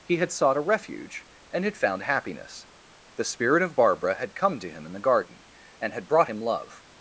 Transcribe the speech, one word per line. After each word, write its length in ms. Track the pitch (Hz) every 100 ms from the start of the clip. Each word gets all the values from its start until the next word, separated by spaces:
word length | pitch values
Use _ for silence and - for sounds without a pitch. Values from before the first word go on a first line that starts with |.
He 140 | - 170
had 140 | 175
sought 260 | - 143 135
a 40 |
refuge, 640 | 151 214 - 53 - - - - -
and 120 | 175
had 140 | 202 -
found 260 | 107 95
happiness. 640 | 101 135 - 73 - - - - - - - -
The 60 |
spirit 380 | 113 - 120 165
of 160 | 180 143
Barbara 380 | 113 87 90
had 220 | 95 123 -
come 240 | 196 139
to 120 | 90
him 140 | 80 78
in 80 |
the 60 | 95
garden, 440 | 127 117 - - - - - -
and 100 | 110
had 160 | 117 92
brought 220 | 160 160
him 120 | 107
love. 440 | 113 95 - - - -